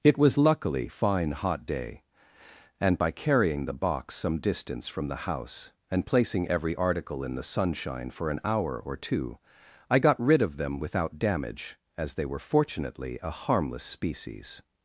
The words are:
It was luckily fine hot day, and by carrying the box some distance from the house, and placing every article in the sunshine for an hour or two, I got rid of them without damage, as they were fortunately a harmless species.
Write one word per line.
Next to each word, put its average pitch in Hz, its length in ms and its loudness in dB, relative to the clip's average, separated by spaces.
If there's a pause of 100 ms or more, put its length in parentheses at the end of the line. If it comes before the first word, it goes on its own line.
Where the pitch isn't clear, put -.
It 147 140 8
was 143 180 6
luckily 98 520 4
fine 90 460 0
hot 69 360 -2
day, 62 380 -6 (760)
and 92 200 2
by 82 100 2
carrying 82 560 2
the 67 80 -4
box 69 400 -2
some 80 260 -2
distance 71 480 -4
from 73 200 -6
the 69 180 -6
house, - 460 -6 (180)
and 92 160 0
placing 110 420 2
every 82 280 0
article 85 500 -2
in 64 120 -4
the 65 60 -4
sunshine 71 680 -2
for 80 200 -4
an 71 140 -2
hour 92 340 0
or 67 200 -8
two, 64 400 -4 (520)
I 135 80 4
got 139 220 4
rid 135 220 6
of 76 160 -2
them 71 220 -2
without 80 380 -2
damage, 78 600 -2 (180)
as 78 200 -4
they 76 100 -2
were 69 120 -4
fortunately 67 840 -2
a - 80 -4
harmless 78 540 -2
species. - 800 -8 (220)